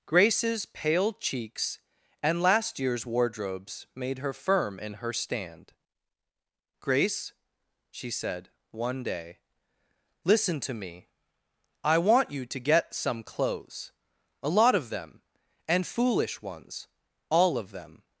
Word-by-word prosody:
Grace's 215 +5 +4
pale 180 +8 +1
cheeks 120 - -3 0.4
and 165 +3 +1
last 220 +3 +3
year's 125 -3 -1
wardrobes 110 -6 -3
made 130 +1 -4
her 140 0 -3
firm 170 - 0
in 105 +1 -8
her 120 +2 -5
stand. 95 -9 -5 1.1
"Grace," - - +1 0.6
she - - -8
said, - - -4 0.2
one 125 +3 -4
day, 85 -6 -6 0.8
"listen 195 -4 +4
to 130 - -3
me: 90 -5 -10 0.8
I 160 +2 +5
want 220 - +5
you 135 -3 -5
to 130 +3 -6
get 155 +6 +3
some 115 -2 -2
clothes - - -4 0.5
a 145 - 0
lot 220 +8 +6
of 145 - -1
them, - - -8 0.5
and 180 +3 +3
foolish 240 +5 0
ones, - - -10 0.4
all 175 +3 +5
of 95 - -6
them. - - -14
140 Hz, 125 wpm, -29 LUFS, 115-185 Hz, 1.1 s, lot